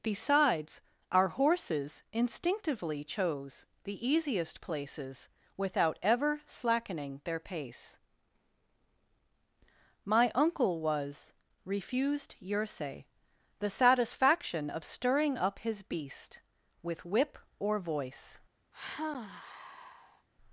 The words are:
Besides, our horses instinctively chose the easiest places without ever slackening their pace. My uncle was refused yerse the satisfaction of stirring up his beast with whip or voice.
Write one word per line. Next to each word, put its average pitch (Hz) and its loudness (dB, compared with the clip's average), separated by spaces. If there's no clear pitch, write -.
Besides, 220 2
our 185 6
horses 175 2
instinctively 233 0
chose 147 -2
the 208 -4
easiest 269 0
places 143 -6
without 185 2
ever 285 2
slackening 165 -2
their 165 -4
pace. 151 -8
My 226 4
uncle 247 2
was 147 -2
refused 254 -2
yerse 180 -4
the 202 0
satisfaction 247 4
of - -4
stirring 277 2
up 196 -2
his 208 -4
beast - -8
with 170 -6
whip 220 0
or 208 0
voice. 151 -6